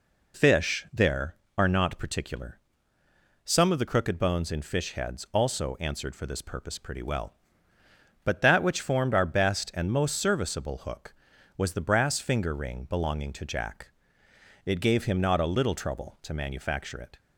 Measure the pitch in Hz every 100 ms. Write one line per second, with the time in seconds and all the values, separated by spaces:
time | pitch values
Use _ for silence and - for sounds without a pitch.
0 | _ _ _ - 147 85 - - - -
1 | 90 67 76 - _ - 95 95 90 -
2 | - - - - - - _ _ _ _
3 | _ _ _ _ - - 180 160 120 123
4 | - 85 92 87 82 78 73 90 - -
5 | 62 62 - 104 127 - 71 65 80 71
6 | 67 - 71 67 - 64 - - - 67
7 | 62 69 53 _ _ _ _ _ _ _
8 | _ _ - 101 127 180 175 - - 131
9 | 131 104 90 98 98 98 - - 85 127
10 | 147 - 196 190 90 - 73 65 - 58
11 | - _ _ _ _ - 92 - 80 107
12 | 139 - - 120 85 73 67 62 65 87
13 | 80 76 71 67 76 65 55 - - _
14 | _ _ _ _ - - - 95 113 117
15 | - 92 92 90 80 101 127 85 - 65
16 | 65 - - 78 69 67 - 69 - 58
17 | 60 - _